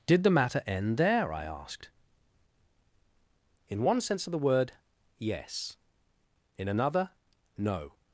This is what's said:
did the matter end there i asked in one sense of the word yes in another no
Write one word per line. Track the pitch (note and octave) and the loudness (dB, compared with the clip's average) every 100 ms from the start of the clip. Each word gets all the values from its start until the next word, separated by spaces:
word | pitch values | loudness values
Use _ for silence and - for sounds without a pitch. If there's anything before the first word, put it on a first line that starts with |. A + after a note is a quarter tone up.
did | - F3+ | 4 4
the | G3 | 6
matter | E3 B2+ - | 4 2 -2
end | - F#2+ G#2 A2+ | -2 -2 0 2
there | F3 A#3 D#3+ | 2 2 -2
i | D#2 | -4
asked | D#2 D2 C#2+ - - _ _ _ _ _ _ _ _ _ _ _ _ _ _ _ _ _ _ | -8 -10 -12 -16 -18 _ _ _ _ _ _ _ _ _ _ _ _ _ _ _ _ _ _
in | G#2+ | -2
one | C#3 A#3+ | 0 0
sense | - G3 - | -2 -4 -4
of | |
the | E3+ | 0
word | C#3 C3 B2+ - _ _ _ _ | 2 4 2 -6 _ _ _ _
yes | A2 E2+ - - - - _ _ _ _ _ _ _ - | -6 -6 -8 -10 -10 -14 _ _ _ _ _ _ _ -8
in | G2 | -2
another | G#2 C#3 E3+ F#3 _ _ _ _ - | 0 0 0 -2 _ _ _ _ -4
no | G#2 F#2 D2 _ _ | -2 -2 -6 _ _